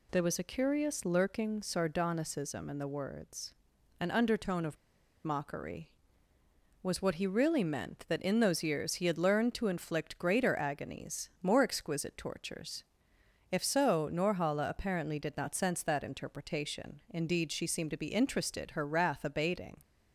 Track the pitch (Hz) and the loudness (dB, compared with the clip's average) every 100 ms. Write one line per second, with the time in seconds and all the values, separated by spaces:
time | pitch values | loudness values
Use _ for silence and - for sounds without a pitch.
0 | _ 180 175 170 180 - 269 294 294 - | _ 2 2 0 -4 0 0 2 0 -2
1 | 180 175 196 - 220 214 - 175 165 165 | 2 2 2 0 -2 -4 -2 0 0 2
2 | 170 165 156 - 143 - 123 143 139 143 | 0 0 -4 -4 -6 -6 -6 -6 -4 -4
3 | 139 - - - - _ _ _ _ _ | -6 -8 -12 -12 -12 _ _ _ _ _
4 | 175 226 233 214 - 180 160 - _ _ | 0 2 2 2 0 -2 -2 -6 _ _
5 | _ _ 156 143 151 - 78 87 165 _ | _ _ -4 -4 -4 -8 -8 -10 -12 _
6 | _ _ _ _ _ _ _ _ 190 175 | _ _ _ _ _ _ _ _ -2 2
7 | 190 165 196 196 302 320 170 139 90 - | 0 2 0 4 4 4 2 0 -4 -10
8 | - 170 185 220 220 160 160 143 - - | -4 -2 2 4 4 4 0 0 -2 0
9 | 175 160 180 208 240 - 220 175 - 165 | 0 4 4 4 2 0 -2 -2 -2 -2
10 | - - 175 214 247 - 143 143 143 - | -2 -2 2 4 4 2 -2 -4 -8 -10
11 | - - - _ 180 247 240 - - 143 | -10 -10 -10 _ 4 6 4 0 -2 -4
12 | - - - - - - - - _ _ | -4 -8 -10 -8 -10 -12 -10 -12 _ _
13 | _ _ _ _ _ 180 - 269 277 165 | _ _ _ _ _ -2 2 4 6 4
14 | 151 165 196 185 160 147 139 - 202 180 | 2 2 2 2 2 2 -2 -2 -2 -2
15 | 151 151 151 143 139 - 190 170 - 143 | -2 -2 -4 -4 -4 0 0 0 0 -2
16 | 139 135 135 156 - 151 147 - - 143 | -2 -8 -8 -10 -6 -4 -4 -6 -10 -14
17 | - 170 160 175 160 - 165 - 156 156 | -8 -4 0 0 0 -2 -2 -2 -2 -4
18 | 151 208 269 - - - - 165 143 160 | -2 2 2 2 -2 -6 -6 -4 0 2
19 | 175 139 151 147 160 180 - - - _ | 2 0 -4 0 0 -2 -8 -16 -20 _
20 | _ | _